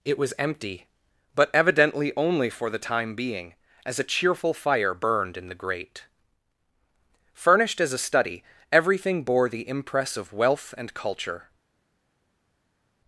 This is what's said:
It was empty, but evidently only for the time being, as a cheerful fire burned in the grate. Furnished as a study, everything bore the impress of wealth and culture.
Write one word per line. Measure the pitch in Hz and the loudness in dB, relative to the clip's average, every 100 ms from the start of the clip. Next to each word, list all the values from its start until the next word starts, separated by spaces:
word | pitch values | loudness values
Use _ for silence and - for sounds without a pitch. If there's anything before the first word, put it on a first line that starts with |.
It | 143 135 | -2 -2
was | 135 - | -2 -2
empty, | 147 151 104 92 _ _ _ _ _ | -4 -4 -10 -12 _ _ _ _ _
but | - - | 2 4
evidently | 151 165 151 151 147 147 - | 6 4 6 4 4 -2 0
only | 160 170 120 | 2 2 0
for | - 117 | -2 -4
the | 110 | -4
time | - 117 113 | -4 -4 -2
being, | 107 127 101 87 _ _ _ | -6 -6 -6 -10 _ _ _
as | - 127 | -8 -4
a | |
cheerful | 131 - 180 175 165 | -4 0 0 0 -2
fire | 151 147 131 101 | -2 0 2 0
burned | 90 113 110 92 90 | 0 0 0 -2 -8
in | 90 | -12
the | |
grate. | 90 95 90 90 - - _ _ _ _ _ _ _ _ _ _ _ _ | -10 -8 -8 -10 -18 -20 _ _ _ _ _ _ _ _ _ _ _ _
Furnished | - - 190 226 - | 0 4 6 4 0
as | 160 | -2
a | 127 | -2
study, | - 139 - 90 _ _ _ | 0 0 0 -6 _ _ _
everything | 160 165 190 190 180 | 4 4 0 0 -2
bore | 127 127 123 | 2 2 2
the | 113 120 | -2 -6
impress | 139 135 135 135 117 | -8 -4 -4 -4 -8
of | 98 | -10
wealth | 104 120 143 - - | 2 2 2 -4 -12
and | 117 | -12
culture. | - 107 95 - 87 - _ _ _ _ _ _ _ _ _ _ _ _ _ _ _ | -6 -6 -6 -8 -10 -14 _ _ _ _ _ _ _ _ _ _ _ _ _ _ _